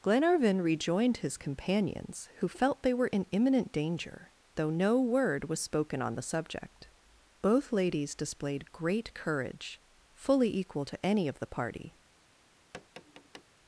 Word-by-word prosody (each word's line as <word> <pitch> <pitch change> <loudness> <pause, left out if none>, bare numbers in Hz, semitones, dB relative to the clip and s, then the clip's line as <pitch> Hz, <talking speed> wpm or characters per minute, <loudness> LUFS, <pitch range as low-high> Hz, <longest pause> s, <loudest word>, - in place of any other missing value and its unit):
Glenarvan 225 - +5
rejoined 170 +9 +2
his 150 -4 -4
companions, 185 +7 -3
who 185 - 0
felt 260 +11 0
they 255 -1 +4
were 245 -1 +2
in 195 -4 -1
imminent 245 +3 +3
danger, 155 +2 -4 0.2
though 155 -1 0
no 200 +10 +3
word 235 - +1
was 160 +1 -1
spoken 150 -3 -2
on 115 -1 -3
the 130 - -6
subject. 160 +5 -6 0.5
Both 245 +5 +3
ladies 170 -7 0
displayed 145 -2 -6
great 175 +8 -2
courage, - - -5 0.3
fully 265 -7 +3
equal 155 -7 -3
to 175 - -8
any 195 -5 +3
of 130 - -6
the - - -7
party. - - -7
185 Hz, 135 wpm, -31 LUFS, 155-235 Hz, 0.5 s, Glenarvan